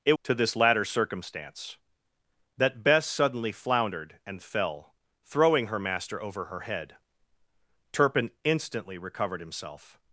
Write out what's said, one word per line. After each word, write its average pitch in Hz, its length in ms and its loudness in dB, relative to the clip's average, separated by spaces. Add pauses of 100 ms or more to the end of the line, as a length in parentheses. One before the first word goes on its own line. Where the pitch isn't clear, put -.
It 147 100 4 (100)
to 131 100 0
this 117 220 0
latter 113 280 4
circumstance, 90 920 -6 (760)
that 131 260 0
Bess 151 240 6
suddenly 123 460 0
floundered 98 760 -2
and 98 160 -10
fell, 82 520 -4 (320)
throwing 151 400 4
her 104 140 -4
master 92 420 -4
over 98 240 -8
her 87 140 -10
head. 87 360 -8 (960)
Turpin 135 400 2 (120)
instantly 113 540 -2
recovered 90 420 -6
himself. 78 600 -14 (140)